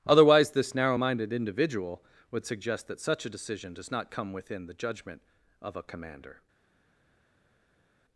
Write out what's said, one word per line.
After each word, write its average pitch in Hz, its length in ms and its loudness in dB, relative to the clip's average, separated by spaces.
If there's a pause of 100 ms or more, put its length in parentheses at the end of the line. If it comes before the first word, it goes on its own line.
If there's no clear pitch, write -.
"Otherwise 151 460 8
this 131 220 0
narrow 131 240 2
minded 117 360 -2
individual 107 720 -2 (280)
would 113 140 -6
suggest 110 420 -6
that - 120 -12
such - 260 -4
a 117 40 -6
decision 98 440 -10
does 90 180 -12
not 117 180 -6
come 101 220 -6
within 95 340 -10
the 87 80 -16
judgment 104 480 -10 (400)
of 98 140 -10
a 90 60 -8
Commander." 80 600 -16 (1700)